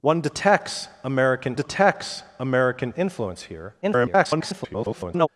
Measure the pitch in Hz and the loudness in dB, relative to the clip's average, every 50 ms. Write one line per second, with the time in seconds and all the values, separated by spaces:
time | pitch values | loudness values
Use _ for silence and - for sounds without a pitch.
0 | - 143 160 170 143 147 - - - 196 208 - - - - - - - - _ | 4 4 2 2 0 -4 -6 2 4 4 4 4 2 -6 -10 -10 -10 -12 -16 _
1 | - 131 135 131 131 131 131 127 - 135 123 127 143 - - - 196 196 - - | -6 -2 0 2 2 2 2 0 -2 -4 -4 -4 -4 -4 0 4 4 4 4 2
2 | - - - - - - _ - 127 135 131 127 127 127 123 - 135 120 110 165 | -8 -12 -12 -14 -16 -20 _ -8 -4 0 2 4 4 2 0 -2 -6 -6 -2 -2
3 | 185 196 180 - 117 95 87 - - - 95 80 82 101 - _ - 202 214 123 | -2 -2 -2 -4 -6 -6 -6 -10 -12 -14 -14 -12 -14 -16 -12 _ -2 0 2 2
4 | 120 123 180 196 170 - 151 160 156 - 190 - - - - - 233 - 113 - | 2 4 4 2 4 4 0 -2 -2 -6 -8 -8 -8 -6 -6 -4 -4 -4 -4 -4
5 | - - - 180 165 151 _ | -6 -4 2 2 2 2 _